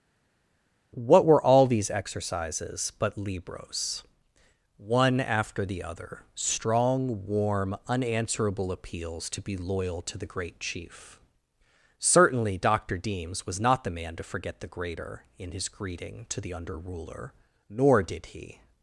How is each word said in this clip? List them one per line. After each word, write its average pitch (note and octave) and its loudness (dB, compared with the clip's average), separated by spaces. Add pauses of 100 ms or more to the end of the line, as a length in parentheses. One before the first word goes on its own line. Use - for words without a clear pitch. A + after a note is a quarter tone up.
(920)
What C#3+ 8
were D#3 8
all C3+ 8
these A2+ 2
exercises, - -6
but G#2+ -2
libros, - -8 (760)
one B2+ 2
after A2 -2
the F#2 -6
other, - -12 (140)
strong A#2+ 0
warm G2+ 0 (120)
unanswerable A2+ 0
appeals E2 -8
to - -8
be G2 -6
loyal F2+ -2
to - -10
the F#2+ -8
Great F2 -8
Chief? - -10 (760)
Certainly A#2 4
Doctor G#2+ 2
Deems F2+ -6
was F2+ -6
not B2 2
the - -6
man E2 -8
to - -10
forget F#2 -8
the G2+ -12
Greater F2 -8 (120)
in F2+ -12
his F#2 -8
greeting F#2+ -10
to - -4
the F#2 -8
under E2+ -10
ruler; F2 -10 (340)
nor A#2 6
did - -8
he. - -18 (220)